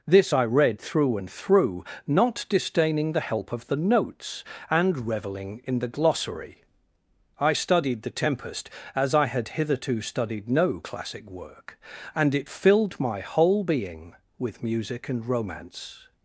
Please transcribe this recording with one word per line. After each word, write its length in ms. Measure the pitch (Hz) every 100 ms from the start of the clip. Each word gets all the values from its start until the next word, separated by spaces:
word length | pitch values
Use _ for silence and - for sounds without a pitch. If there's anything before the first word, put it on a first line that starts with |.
This 280 | - 185 185
I 120 | 139
read 360 | 120 127 143 104
through 380 | - 156 139 107
and 140 | 92
through, 540 | - - 196 131 90 - - -
not 400 | 151 247 - -
disdaining 640 | - - - 160 151 156
the 80 | 156
help 320 | - 110 98
of 160 | 120 -
the 80 | 143
notes, 680 | 180 226 117 - - - - - -
and 380 | 160 185 151 110
revelling 540 | 110 98 95 98 113
in 160 | - 127
the 80 | 120
glossary. 760 | 135 160 - - 82 76 - _ _ _ _ _ _ _ -
I 140 | 147
studied 480 | 151 - 175 139 117
The 80 | 110
Tempest 600 | - 135 127 - - - - - 135
as 180 | 135
I 140 | 151 135
had 220 | 123 110
hitherto 520 | - 156 131 - 113
studied 480 | - - 110 107 107
no 300 | 135 180 90
classic 500 | - - - 107 104
work, 500 | 92 78 - - - - - - 160
and 180 | 147
it 160 | 139 139
filled 520 | - 190 208 208 -
my 200 | 127 101
whole 440 | 92 - 170 202
being 520 | 175 147 95 80 85 - _ _
with 260 | 120 -
music 460 | 117 113 110 120 -
and 160 | 123 113
romance. 840 | 123 104 80 85 - - - - _